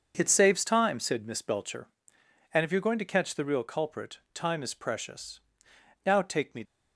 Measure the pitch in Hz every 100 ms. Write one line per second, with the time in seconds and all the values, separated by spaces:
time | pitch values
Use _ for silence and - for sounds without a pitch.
0 | _ - 170 - 196 190 - 226 226 123
1 | - 120 107 107 - 104 - 123 - _
2 | _ _ _ _ _ 160 160 190 208 226
3 | 170 190 170 - 143 139 117 - 156 -
4 | 110 - _ - 170 165 123 - - 110
5 | - - - - _ _ _ - _ _
6 | - 202 - 160 135 - 208 _ _